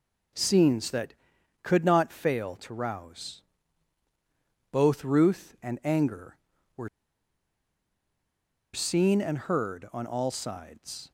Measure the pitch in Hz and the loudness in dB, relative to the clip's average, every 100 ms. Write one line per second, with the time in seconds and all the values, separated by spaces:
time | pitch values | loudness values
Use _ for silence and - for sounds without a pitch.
0 | _ _ _ - - 196 156 117 - 123 | _ _ _ -6 2 6 6 4 -4 -6
1 | 107 - _ _ _ _ - 180 175 170 | -6 -14 _ _ _ _ 0 2 4 4
2 | 160 - 160 123 101 87 - 117 120 98 | 2 -2 -2 -2 -6 -10 -14 -8 -6 -8
3 | 85 82 - - _ _ _ _ _ _ | -14 -16 -16 -16 _ _ _ _ _ _
4 | _ _ _ _ _ _ _ 131 147 143 | _ _ _ _ _ _ _ 4 4 2
5 | 135 143 170 185 - _ 123 123 147 156 | 0 4 4 2 -12 _ -8 -6 -2 0
6 | 143 92 90 _ _ _ _ - 113 _ | 0 -2 -16 _ _ _ _ -12 -12 _
7 | _ _ _ _ _ _ _ _ _ _ | _ _ _ _ _ _ _ _ _ _
8 | _ _ _ _ _ _ _ - - 170 | _ _ _ _ _ _ _ -8 -2 2
9 | 185 202 180 147 - 165 104 90 98 120 | 4 2 0 -6 -2 -2 -2 -8 -12 -10
10 | 117 120 127 - 120 92 80 78 - - | -6 -4 -4 -6 -10 -10 -14 -20 -16 -16
11 | - | -16